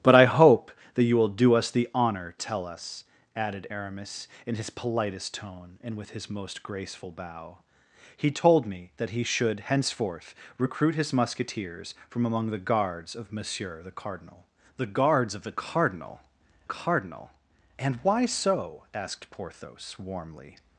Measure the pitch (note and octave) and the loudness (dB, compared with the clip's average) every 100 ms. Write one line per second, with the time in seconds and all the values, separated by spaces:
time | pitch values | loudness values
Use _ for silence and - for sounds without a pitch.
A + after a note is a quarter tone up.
0 | B2+ B2+ B2 A#2 D#3+ A2+ - - - - | 10 10 8 8 8 8 2 -20 -6 0
1 | A#2+ A#2 G#2+ G2 A#2+ A#2 A2+ B2 A#2+ B2+ | 4 4 2 4 6 6 4 0 0 2
2 | A#2 G2 F2 - - G#2+ F2 E2 - - | 0 0 -8 -10 -6 -6 -6 -10 -14 -16
3 | - _ _ A2 G#2+ G2 - G#2 G2+ G2 | -20 _ _ -4 -4 -4 -8 -8 -8 -10
4 | G2+ - - - - A2 A2 - A#2+ A#2 | -12 -14 -16 -12 -6 -6 -6 -6 -2 0
5 | G#2 F#2+ - - G2+ F#2 F2 F2+ A#2+ G#2+ | -2 -4 -10 -10 -12 -14 -16 -14 -10 -8
6 | G2+ A2 - G#2 F#2+ - - G2 F#2+ - | -8 -12 -8 -8 -8 -10 -8 -8 -8 -10
7 | F#2 F2 F2 E2 E2 F2+ _ _ _ _ | -12 -10 -12 -12 -14 -18 _ _ _ _
8 | - - D3 C#3+ E3+ D#3+ A2+ F#2 F2+ - | -20 -2 -2 4 6 6 2 -8 -12 -6
9 | A2 A#2 A#2 - A#2 G#2 - C3+ C3 - | -2 -2 -2 2 0 0 0 0 0 -2
10 | G#2 E2 - - - - B2+ - D#3 D#3 | -4 -4 -16 -20 -20 -4 -4 0 0 0
11 | D3 C3 A#2+ - A#2+ - F#2 E2+ F2+ - | 0 0 0 -2 -6 -6 -8 -10 -14 -16
12 | - A#2+ A#2+ A2+ A2 G#2+ F#2 A2 G2 E2+ | -10 -2 0 0 -2 -4 0 2 2 -4
13 | E2+ G#2 A2 G#2+ G#2+ - G2 E2 F2+ - | -10 -14 -10 -10 -8 -8 -8 -10 -14 -10
14 | G#2+ F2+ E2 F#2+ _ _ _ - A#2+ G2 | -8 -8 -12 -20 _ _ _ -8 -4 2
15 | C#3 D3 A2+ G2 G#2 - - D#3+ D3+ F2+ | 4 4 2 -4 -8 -8 -4 0 0 0
16 | A#1 - _ _ _ _ - - - E3 | -12 -16 _ _ _ _ -12 -6 0 0
17 | F#2+ C#2+ - _ _ _ _ - C3+ A#2+ | -2 -14 -16 _ _ _ _ -4 -2 0
18 | F3+ A3 B3+ - G3 F3+ F2 D2+ _ G#2+ | 2 2 2 2 2 0 -2 -12 _ -8
19 | F#2 - - - F2 - E2 A#1+ - - | -8 -10 -14 -10 -10 -10 -18 -14 -16 -12
20 | F#2 F#2 E2 D2+ C#2 - _ | -8 -8 -8 -14 -18 -20 _